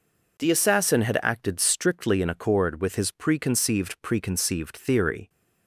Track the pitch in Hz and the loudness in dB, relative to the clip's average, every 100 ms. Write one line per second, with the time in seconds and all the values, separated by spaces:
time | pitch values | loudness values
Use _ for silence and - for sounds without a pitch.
0 | _ _ _ _ 147 160 208 202 - 131 | _ _ _ _ 0 2 2 2 2 2
1 | 113 - - 113 - 87 - - 175 175 | 2 0 -2 -2 -6 -2 -2 2 0 0
2 | 117 98 85 85 - 101 87 78 92 - | 0 0 0 -2 0 2 2 0 -4 -2
3 | 95 _ - 156 139 120 - 104 90 - | -4 _ -2 0 0 0 0 0 -2 -8
4 | - 113 - 90 - 87 78 - - 123 | -4 -2 -2 -4 -2 -4 -6 -8 -2 0
5 | 85 - - _ _ _ | 0 -4 -14 _ _ _